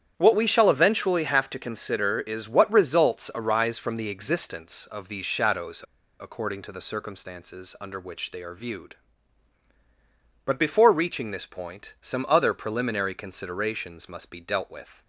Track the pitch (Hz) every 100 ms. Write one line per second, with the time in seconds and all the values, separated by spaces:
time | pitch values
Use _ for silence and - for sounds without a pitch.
0 | _ _ 185 214 226 - 208 135 185 220
1 | 190 180 143 139 - 135 123 113 - 113
2 | 101 110 - 110 107 127 214 214 147 160
3 | 143 - - 120 110 110 117 113 - 113
4 | 107 98 101 170 - 85 82 - - 104
5 | 92 101 92 - 113 95 85 82 - _
6 | _ _ - - 107 98 98 92 - 107
7 | 104 95 - 90 - 92 92 - 98 95
8 | 90 85 - 90 87 87 120 98 80 -
9 | _ _ _ _ _ _ _ _ _ _
10 | _ _ _ _ - 131 156 - 233 156
11 | 170 - 110 95 - - 87 95 - -
12 | - 127 131 160 127 101 110 110 123 107
13 | 95 92 95 - 92 90 107 110 87 82
14 | - 85 - 87 87 101 - 73 64 -